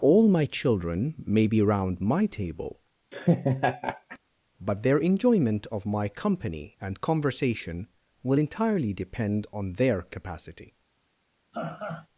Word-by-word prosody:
All 220 +2 +8
my 170 -8 +5
children 105 - -1
may 110 +1 +4
be 110 0 +3
round 95 -3 +1
my 165 - +3
table, 95 - -7 1.8
but 105 0 -3
their 135 +4 +5
enjoyment 180 - +3
of 105 -3 -7
my 105 0 -1
company 100 - -4
and 95 -1 -7
conversation 130 - -1 0.4
will 135 +3 +3
entirely 155 - 0
depend 105 +3 -4
on 100 -3 -6
their 115 -4 +2
capacity. 90 - -13
110 Hz, 110 wpm, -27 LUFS, 100-150 Hz, 1.8 s, All